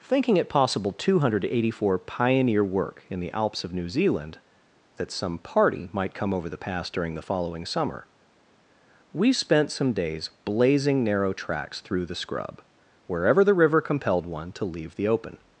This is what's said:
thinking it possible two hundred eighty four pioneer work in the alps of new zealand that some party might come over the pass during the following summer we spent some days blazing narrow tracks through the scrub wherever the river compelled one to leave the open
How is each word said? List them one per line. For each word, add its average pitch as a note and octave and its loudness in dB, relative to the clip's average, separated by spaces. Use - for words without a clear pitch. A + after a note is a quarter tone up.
thinking B3+ 2
it E3+ 2
possible A#2 2
two F#3+ 2
hundred G#2+ 2
eighty A2+ 0
four F#2+ 2
pioneer B2 2
work F#2+ -2
in F#2 -6
the F2 -6
alps G#2+ -4
of F2 -10
new F2 -4
zealand F#2 -2
that - -6
some E2+ -4
party C3 0
might F#2+ -4
come G2 -2
over E2+ -4
the - -10
pass F2+ -8
during E2 -4
the D#2 -8
following E2+ -4
summer B2+ -6
we G#3 2
spent D3+ 2
some C3 -2
days D#2+ -4
blazing C3+ 2
narrow G2+ 0
tracks - -8
through F2+ -2
the E2+ -10
scrub - -8
wherever G2 4
the G3+ 4
river D#3+ 6
compelled G#2+ 0
one E2 -8
to - -4
leave D#2+ -8
the G2+ 0
open A2 0